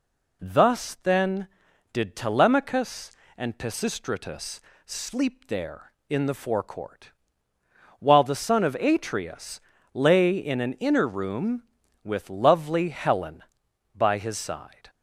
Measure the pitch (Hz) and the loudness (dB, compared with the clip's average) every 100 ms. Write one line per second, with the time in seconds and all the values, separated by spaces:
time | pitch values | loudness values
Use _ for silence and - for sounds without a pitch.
0 | _ _ _ _ 92 104 226 240 - - | _ _ _ _ -2 4 4 4 -8 -6
1 | 185 185 190 190 185 _ _ _ _ 123 | 0 2 0 -4 -8 _ _ _ _ -4
2 | 104 - 120 110 190 277 - 262 240 - | -4 -4 -2 4 4 4 0 -4 -4 -12
3 | - _ _ - 120 104 117 - 220 - | -18 _ _ -8 -8 -6 -8 -4 -6 -6
4 | - 101 - 78 - - _ _ - - | -6 -6 -8 -12 -14 -16 _ _ -14 -12
5 | - 240 269 _ _ 101 80 73 - _ | -8 -2 -2 _ _ -6 -6 -12 -20 _
6 | _ 143 139 135 127 107 - - - - | _ -2 -2 -4 -4 -4 -4 -12 -14 -18
7 | - _ _ _ _ _ _ _ - _ | -20 _ _ _ _ _ _ _ -20 _
8 | 127 147 131 143 - 226 165 127 277 320 | 6 8 6 -4 0 2 2 0 0 0
9 | - 110 85 - - - _ _ _ 120 | -2 -6 -6 -12 -16 -18 _ _ _ 0
10 | 143 185 180 190 - 127 123 - 269 294 | 4 6 4 0 -4 -2 -4 -4 0 0
11 | 139 98 95 104 208 240 _ _ _ _ | 0 -2 -4 -4 -4 -6 _ _ _ _
12 | 101 104 - 95 127 170 147 165 175 139 | -6 -6 -6 4 6 6 2 -4 -4 -4
13 | 151 104 82 76 - _ _ _ _ 98 | 0 0 -2 -14 -20 _ _ _ _ 0
14 | 107 104 110 104 - 78 - - - _ | 0 0 -4 -8 -8 -10 -12 -20 -20 _